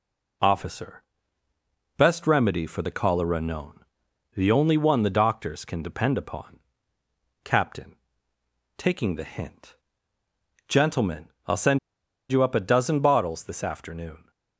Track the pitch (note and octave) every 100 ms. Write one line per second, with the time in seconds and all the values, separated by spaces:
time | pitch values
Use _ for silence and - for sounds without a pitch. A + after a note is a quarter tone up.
0 | _ _ _ _ G2 G2 F#2 - - -
1 | _ _ _ _ _ _ _ _ _ -
2 | D3+ E3 D#3 D3+ G#2+ F2+ D#2+ - F2 -
3 | G2+ F2 E2+ E2+ D#2+ D#2+ C#2+ - _ _
4 | _ _ _ - F#2+ A#2+ D#3 D#3 D3+ C3+
5 | G#2 G2 A2 - - D2+ - F2 E2 -
6 | A#2+ A#2+ - - - - _ _ _ _
7 | _ _ _ _ - A2+ F2+ - C2+ _
8 | _ _ _ _ _ _ _ - F#3 F3+
9 | G#2 E2+ - - D2+ _ - _ _ _
10 | _ _ _ _ _ _ _ C3+ D#3 D3
11 | G2 D#2+ - _ - - C#3+ C#3 _ _
12 | _ _ - C3 B2+ A#2 F#2+ B2 B2+ D3+
13 | C#3+ C3+ F2 E2 - - F#2 D#2 - E2
14 | E2 D2 _ _ _